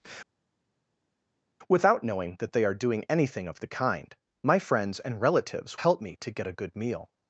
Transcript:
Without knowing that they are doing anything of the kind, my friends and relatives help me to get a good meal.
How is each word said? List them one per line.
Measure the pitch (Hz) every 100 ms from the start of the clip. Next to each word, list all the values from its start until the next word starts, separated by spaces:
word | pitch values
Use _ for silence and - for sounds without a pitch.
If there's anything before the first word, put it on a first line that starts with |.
| - - - _ _ _ _ _ _ _ _ _ _ _ _ _ -
Without | 180 190 135
knowing | 117 95 87 90
that | 110
they | 120
are | 104
doing | 98 123 107 -
anything | 160 135 - 87
of | 80
the | -
kind, | - 127 85 - - _ _
my | 131 190
friends | - 120 101 95
and | 131 110
relatives | 127 165 - - -
help | - 170 175
me | 101 87
to | -
get | 107 95
a | 87
good | 95
meal. | 104 117 87 82 _